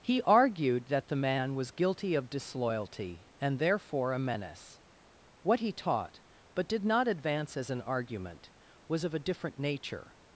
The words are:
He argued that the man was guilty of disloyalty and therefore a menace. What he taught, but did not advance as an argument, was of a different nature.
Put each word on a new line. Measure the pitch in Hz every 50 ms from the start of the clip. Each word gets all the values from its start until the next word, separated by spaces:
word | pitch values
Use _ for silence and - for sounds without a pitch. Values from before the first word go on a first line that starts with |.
He | - - 254 254 -
argued | - 208 233 262 269 202 165 151 131 123 123 120
that | 127 143 139 - -
the | 151
man | 139 135 135 135 135 131 135 135
was | 135 131 123
guilty | - - 175 185 190 - - 190 170
of | 143 131 120
disloyalty | - 139 - - - 127 123 117 113 110 104 - - - 104 90 87 85 - - - -
and | 139 139 139 123
therefore | 151 170 202 202 - - - 139 127 127 131
a | 127
menace. | 131 127 117 107 98 82 80 - - - - - - - - - - - - - - - - - -
What | 170 226 240
he | 214 220
taught, | - - - 175 135 110 90 - - - - - - - - - -
but | 180 175
did | - 220 226 196
not | 214 220 240 254
advance | 247 202 156 135 156 147 151 151 - -
as | 143 127 123
an | 131 123
argument, | 107 120 131 127 123 113 117 101 92 87 85 - - - - - - - - - -
was | - 160 165 160
of | 170 151
a | 156
different | 139 185 180 - - 156 - -
nature. | 139 143 147 139 - - 110 85 - - - - - - -